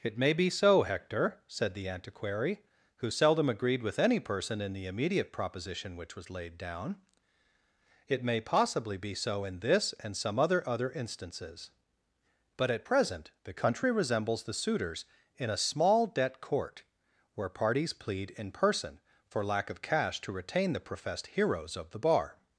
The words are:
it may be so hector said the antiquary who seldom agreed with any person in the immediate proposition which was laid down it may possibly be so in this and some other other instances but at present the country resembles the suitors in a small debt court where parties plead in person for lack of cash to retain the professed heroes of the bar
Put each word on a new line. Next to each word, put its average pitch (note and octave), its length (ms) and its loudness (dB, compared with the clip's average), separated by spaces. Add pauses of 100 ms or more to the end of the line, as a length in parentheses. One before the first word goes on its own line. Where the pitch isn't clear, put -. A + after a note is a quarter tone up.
it A2 140 -4
may C3+ 160 4
be F3+ 160 2
so G3 340 6
hector A2 640 -2
said G2 280 -2
the F#2+ 120 -6
antiquary G2+ 760 -4 (340)
who A2+ 140 -2
seldom D#3 400 6
agreed B2 340 0
with G#2 160 0
any G#3+ 200 4
person G#2 420 -2
in G2 120 -4
the F#2+ 140 -6
immediate C3 460 0
proposition F#2 640 -6
which E2+ 180 -12
was F#2 140 -14
laid F2 280 -10
down F#2 440 -8 (1040)
it B2 160 -2
may A#2+ 160 2
possibly B2+ 560 0
be G2 180 -6
so G2+ 300 -2
in F#2 160 -6
this D#3 400 2
and G#2 160 -8
some A2 240 -2
other E3+ 260 2
other B2 260 0
instances F2+ 800 -10 (840)
but B2+ 160 0
at A2 140 -2
present - 480 0 (140)
the F#2+ 100 -10
country F#3 400 2
resembles A2+ 500 2
the A2 100 -6
suitors G2 520 -2 (320)
in B2 120 -2
a G2+ 80 0
small G#3 500 4
debt C3 340 -2
court - 420 -2 (520)
where G2 140 -4
parties A#2+ 440 0
plead G2 380 -4
in G2+ 200 -10
person F#2 480 0 (300)
for G#2 160 -2
lack G2+ 240 0
of F#2+ 120 -10
cash C3+ 380 0
to - 140 -8
retain F3+ 400 -2
the G#2 80 -2
professed - 460 -8
heroes G2 500 -2
of D#2+ 140 -10
the G#2+ 80 -12
bar A2+ 380 2 (220)